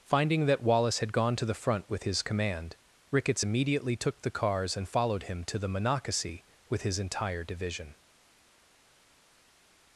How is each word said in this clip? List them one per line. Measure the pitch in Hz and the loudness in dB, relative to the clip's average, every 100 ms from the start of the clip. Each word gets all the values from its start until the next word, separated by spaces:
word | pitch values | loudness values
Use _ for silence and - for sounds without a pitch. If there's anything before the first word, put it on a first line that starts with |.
Finding | - 139 151 160 | 4 2 4 4
that | 143 139 | 4 4
Wallace | 117 117 117 - | 6 4 4 0
had | 110 | 0
gone | 117 113 120 | 2 2 2
to | |
the | 110 | -2
front | 104 - 104 - | 0 0 0 -2
with | 101 | -4
his | 104 92 | -2 -2
command, | - 104 107 82 82 - _ _ _ | 0 0 0 -2 -8 -14 _ _ _
Ricketts | 139 - 120 | 0 2 0
immediately | 104 117 143 143 123 120 | 2 2 2 0 0 0
took | - - | -2 -2
the | - | -6
cars | - 107 98 95 - | 0 0 0 -2 -4
and | 92 | -2
followed | 123 120 101 | 0 0 0
him | - 90 | -4 -6
to | 87 107 | -4 -4
the | 98 | -2
Monocacy | 95 113 135 - - 87 82 - - _ | 0 0 0 -2 -4 -4 -10 -16 -20 _
with | 110 | -2
his | 107 92 | 0 -2
entire | 95 - 104 87 | -4 -2 -4 -4
division. | 85 87 90 - 76 71 _ _ _ _ _ _ _ _ _ _ _ _ _ _ _ _ _ _ _ | -6 -6 -6 -6 -12 -16 _ _ _ _ _ _ _ _ _ _ _ _ _ _ _ _ _ _ _